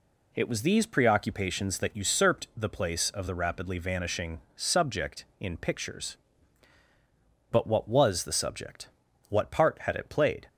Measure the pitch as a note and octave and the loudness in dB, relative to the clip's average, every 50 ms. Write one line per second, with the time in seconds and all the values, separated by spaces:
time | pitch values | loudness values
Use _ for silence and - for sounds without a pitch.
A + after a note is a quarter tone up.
0 | _ _ _ _ _ _ _ A2+ A2+ - B2 G#2 A2+ E3+ G#3 A3+ G#3 - - D3 | _ _ _ _ _ _ _ -4 -2 -2 -2 -2 2 2 4 4 2 2 2 4
1 | B2 A2+ G#2 G2+ - A2+ - - G2 F#2 - - G2 G2 F#2 - - F2+ - G2+ | 6 6 6 4 2 -2 -2 -2 -4 -2 -2 -2 -2 -2 -2 -2 -4 -4 -4 -2
2 | F#2+ - - - G3 F#3 D#3+ - - _ _ A2+ G#2+ G#2 - - G2 E2+ E2+ E2 | -2 -2 2 4 4 4 4 2 -6 _ _ -4 -4 -4 -2 -4 -4 -2 -2 -2
3 | - - - G2+ F#2 F2+ F#2 F2 F2 E2+ E2+ - F#2 F#2 F#2+ F2 E2 F#2 F#2 F2+ | -4 -4 -4 -4 -6 -4 -4 -2 -2 -2 -2 -4 -6 -6 -6 -4 -4 -4 -4 -2
4 | F2 E2 - - F2 E2 D#2+ D#2+ - _ _ - - - - F3+ E3+ C3+ - F#2 | -4 -4 -4 -4 -6 -6 -8 -12 -14 _ _ -8 -4 0 2 2 2 0 -2 -4
5 | D2 C#2+ - - - _ _ _ G#2+ F#2+ E2 - - - - - - - F#2+ F#2 | -4 -4 -8 -14 -20 _ _ _ -6 -6 -6 -4 -4 -6 -4 -4 -8 -10 -10 -10
6 | - - - _ _ _ _ _ _ _ _ _ _ _ _ _ _ _ _ _ | -10 -12 -12 _ _ _ _ _ _ _ _ _ _ _ _ _ _ _ _ _
7 | _ _ _ _ _ _ _ _ _ _ - A#2 - - A2 G#2 - G2+ A2+ C#3 | _ _ _ _ _ _ _ _ _ _ 2 2 2 4 0 0 0 4 4 6
8 | C#3+ A2 F#2 E2+ - D2 - - - B1+ - - - - - - - - _ _ | 6 6 4 0 -4 -2 -2 -2 -2 -4 -6 -8 -14 -14 -14 -18 -20 -20 _ _
9 | _ _ _ _ _ _ G2+ G#2 - - - - D#3+ D3 - - - - - - | _ _ _ _ _ _ 0 0 0 0 2 2 2 2 2 0 -6 -4 -4 -4
10 | - - - - D3+ A#2+ - - - - _ | -8 -6 0 2 2 2 2 -4 -12 -20 _